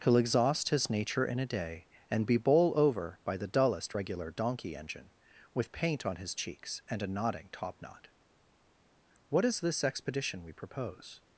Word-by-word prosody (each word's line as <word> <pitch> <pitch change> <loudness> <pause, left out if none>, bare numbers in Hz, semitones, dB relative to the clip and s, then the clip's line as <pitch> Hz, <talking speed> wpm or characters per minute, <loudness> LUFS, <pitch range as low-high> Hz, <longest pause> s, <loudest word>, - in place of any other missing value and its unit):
He'll 120 -1 +7
exhaust 120 +4 +4
his 145 -4 +3
nature 110 +4 +1
in 125 - -2
a 130 - 0
day 85 -9 -5 0.2
and 110 +1 +1
be 120 +1 +5
bowl 160 +7 +6
over 140 - +3
by 95 - -2
the 100 - -5
dullest 130 +2 +2
regular 90 -5 -5
donkey 120 +6 -3
engine 75 0 -11 0.4
with - - -2
paint 165 -8 -1
on 95 -3 -2
his 90 -2 -6
cheeks - - -6
and 105 - -4
a - - -1
nodding 100 +3 -3
topknot." - - -11 1.2
"What - - +3
is 245 -3 +2
this 170 -3 0
expedition 135 -7 -2
'we' 80 -2 -14
propose?" - - -10
115 Hz, 170 wpm, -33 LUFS, 95-135 Hz, 1.2 s, He'll